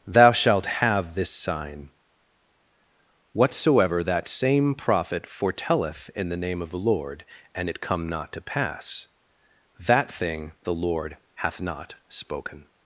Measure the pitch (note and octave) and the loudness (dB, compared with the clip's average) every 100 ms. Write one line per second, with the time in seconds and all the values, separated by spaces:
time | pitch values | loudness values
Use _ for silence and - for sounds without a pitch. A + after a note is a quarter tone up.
0 | - A2+ A#2+ A2+ A#2+ G2+ - - A#2 G2+ | 4 8 8 8 4 2 0 0 2 0
1 | E2+ E2 F#2 - - D#2 D2 D2 D2 _ | -2 -2 2 2 2 -2 -8 -12 -16 _
2 | _ _ _ _ _ _ _ _ _ _ | _ _ _ _ _ _ _ _ _ _
3 | _ _ _ G2+ C3 - D#3+ C3 F#2 F2 | _ _ _ 2 2 4 6 6 4 2
4 | E2+ F2 - - C3 C#3+ C#3+ C#3 - F#2+ | 0 0 0 0 2 2 2 0 2 2
5 | - F2 - - G2 - - E3 D#2+ - | 0 -6 -8 -4 -4 -4 -2 0 0 -6
6 | - - F2+ F2 F2+ F2+ E2 F2+ G#2+ F#2+ | -12 -8 -6 -4 -4 -6 -6 -4 0 0
7 | C#2 D2 - - - - F2 - - F2 | -4 -12 -16 -20 -14 -8 -6 -6 -4 -4
8 | E2 E2 D#2 - - C#3+ G#2+ - - - | -2 -6 -8 -12 -8 -6 -6 -6 -8 -8
9 | - _ _ _ _ _ _ - F2 B2 | -10 _ _ _ _ _ _ -8 2 2
10 | - - F2 D#2 D#2 - - E2+ E2+ E2 | 2 -6 -4 -4 -8 -10 -6 -2 -2 -2
11 | D#2 - _ - E2+ - F2+ D2 - - | -4 -12 _ -6 -6 -4 -8 -8 -12 -18
12 | _ - - C#2+ - D2+ D2+ _ | _ -8 -6 -8 -8 -16 -20 _